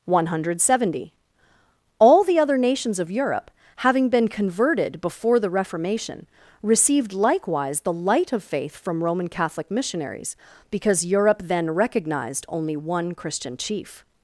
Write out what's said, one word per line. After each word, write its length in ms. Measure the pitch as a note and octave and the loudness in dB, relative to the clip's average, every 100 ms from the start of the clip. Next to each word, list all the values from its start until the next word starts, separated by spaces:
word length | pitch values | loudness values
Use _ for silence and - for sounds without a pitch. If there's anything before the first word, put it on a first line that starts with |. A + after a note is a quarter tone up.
(One 220 | - F3 E3 | 2 0 2
hundred 320 | D#3+ E3 E3+ | -2 -4 0
seventy) 520 | - B3+ G#3+ C#3 - _ _ _ _ _ _ _ _ _ | 2 2 2 -4 -10 _ _ _ _ _ _ _ _ _
All 240 | A3+ E4+ | 8 8
the 160 | F#4+ E4+ | 6 2
other 180 | D4 C4+ | 4 2
nations 400 | B3 C4+ A#3+ F#3 | 2 0 -2 -4
of 140 | E3+ | -4
Europe, 400 | G#3 C4 G#2+ - _ _ - | -2 -2 -4 -6 _ _ 0
having 320 | B3+ C4 C4 | 2 4 4
been 220 | A#3+ A3 | 2 2
converted 720 | - G3 F3 C4 C#4 C#3+ E3 | 0 -4 0 0 2 -2 -4
before 380 | F3 - A3+ A#3+ | -8 -2 0 2
the 100 | G3+ | 2
Reformation, 760 | F#3+ F#3 E3+ F3 A3 - - - _ - _ | -2 -4 -4 -4 -4 -6 -14 -18 _ -20 _
received 500 | G#3+ A3 - C#4+ A3 | 2 4 4 2 0
likewise 720 | F#3+ A3 F#4 - D#3 C#3 D3 | 0 2 2 -2 -2 -2 -4
the 100 | F#3+ | -4
light 400 | E3+ F3+ B3+ F4+ | -2 2 2 0
of 100 | A#3 | -4
faith 360 | - D3 C#3 - | -4 -6 -6 -10
from 260 | - E3 | -6 -2
Roman 240 | E3+ F3 F3 | -2 -2 -4
Catholic 420 | - D#3+ - - | -4 -4 -4 -6
Missionaries, 680 | G#3+ C4 F3 C3 - - - - - _ | -4 -4 -6 -8 -10 -12 -14 -20 -20 _
because 340 | G3+ G#3+ F3+ | -2 0 0
Europe 380 | F3 G3 G#3 G#3+ | 2 2 4 2
then 280 | F3 F3 E3 | -2 -2 0
recognized 760 | D#3+ A#3 - D#3 D3 A#2+ C3+ - | 0 0 -2 -2 -4 -4 -8 -8
only 300 | E3+ D#3 D3+ | -6 -4 -6
one 340 | D#3 F3 F3 | -4 -4 -4
Christian 460 | F3 D#3+ - B2+ B2+ | -6 -8 -8 -10 -10
Chief. 480 | - G#3 - - _ _ | -6 -6 -8 -20 _ _